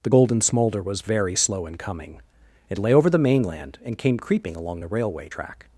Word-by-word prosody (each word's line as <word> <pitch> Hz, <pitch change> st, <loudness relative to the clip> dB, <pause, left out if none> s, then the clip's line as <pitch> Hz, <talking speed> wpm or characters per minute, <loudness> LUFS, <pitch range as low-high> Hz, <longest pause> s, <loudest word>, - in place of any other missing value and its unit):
The -, -, -3 dB
golden 125 Hz, -3 st, +5 dB
smolder 110 Hz, -2 st, +2 dB
was 95 Hz, 0 st, -6 dB
very 100 Hz, -3 st, -2 dB
slow 95 Hz, -4 st, +1 dB
in 85 Hz, +1 st, -13 dB
coming: 80 Hz, -5 st, -12 dB, 0.5 s
it 95 Hz, -, -7 dB
lay 115 Hz, +6 st, +2 dB
over 160 Hz, +5 st, +6 dB
the 175 Hz, -, +4 dB
mainland 110 Hz, -, -1 dB
and 115 Hz, -2 st, -8 dB
came 130 Hz, -3 st, +1 dB
creeping 200 Hz, -, -3 dB
along 85 Hz, +1 st, -9 dB
the 85 Hz, -, -12 dB
railway 110 Hz, +2 st, -5 dB
track. -, -, -13 dB
105 Hz, 210 wpm, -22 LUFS, 85-125 Hz, 0.5 s, over